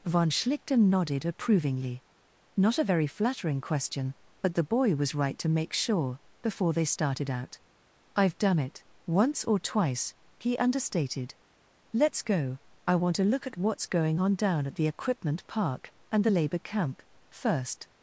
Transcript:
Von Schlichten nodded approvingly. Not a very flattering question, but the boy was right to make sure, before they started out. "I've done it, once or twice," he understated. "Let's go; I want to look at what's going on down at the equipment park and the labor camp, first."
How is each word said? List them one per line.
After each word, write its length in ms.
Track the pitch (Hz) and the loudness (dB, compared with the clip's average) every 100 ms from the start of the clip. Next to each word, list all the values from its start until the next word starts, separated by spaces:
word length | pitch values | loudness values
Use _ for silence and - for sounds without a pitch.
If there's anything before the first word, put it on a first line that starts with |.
Von 260 | 180 170 165 | 0 2 2
Schlichten 580 | - 240 285 - 254 202 | 0 -2 -4 0 4 4
nodded 360 | 190 156 139 | 4 0 -2
approvingly. 760 | 165 - - 196 147 131 127 127 _ _ _ _ _ - | -4 -4 2 2 2 -2 -4 -8 _ _ _ _ _ 2
Not 220 | 196 240 | 2 2
a 40 | |
very 220 | 220 170 | 2 2
flattering 560 | 151 - 220 262 170 139 | 0 0 -2 -2 -2 -2
question, 540 | - 147 - 139 131 - - _ | -2 -2 -2 -4 -6 -8 -20 _
but 140 | 185 | -2
the 80 | 170 | 0
boy 320 | 151 240 254 | 0 0 2
was 180 | 143 143 | 2 0
right 240 | 147 139 - | 0 -2 -2
to 100 | 160 | 0
make 260 | 160 160 | 0 0
sure, 460 | - - 196 131 127 - _ | -4 0 0 0 -4 -14 _
before 320 | 226 - 175 | -6 0 0
they 120 | 160 | 2
started 440 | 156 - 147 135 135 | 0 0 -2 -2 -4
out. 300 | 127 131 - _ _ _ _ _ | -4 -8 -14 _ _ _ _ _
"I've 220 | - 196 - | 2 2 2
done 180 | 202 170 | 2 2
it, 260 | 135 - - - | 0 -8 -20 -14
once 400 | - 165 254 294 | -2 2 2 0
or 140 | - 202 | 0 0
twice," 560 | - 220 160 123 - - - _ | 0 0 0 -2 -6 -10 -20 _
he 180 | 240 247 | -4 0
understated. 760 | 247 269 - 180 139 139 127 - _ _ _ _ _ | 0 0 -2 -2 -2 -4 -8 -12 _ _ _ _ _
"Let's 300 | 226 302 - | 2 2 0
go; 340 | - 185 131 131 - - - | 0 0 0 -6 -14 -8 0
I 80 | |
want 200 | 180 175 175 | 2 2 2
to 60 | |
look 220 | 196 262 | 2 0
at 120 | 254 180 | -4 -2
what's 280 | 202 - | -2 -2
going 340 | - 175 160 160 | -2 0 2 2
on 140 | 190 | 0
down 320 | 190 208 165 | 2 0 0
at 80 | 139 | -2
the 140 | - 156 | 0 -2
equipment 580 | - - 247 151 156 | -2 -4 -2 -2 -4
park 480 | - 220 165 127 - _ - | -4 -2 -2 -4 -10 _ -2
and 120 | 214 | 0
the 80 | 220 | 2
labor 300 | 190 151 175 | 2 0 -2
camp, 440 | - 214 151 - _ - _ | -4 -2 -2 -4 _ -20 _
first." 600 | - 240 147 127 - - _ | -6 -2 -2 -2 -10 -14 _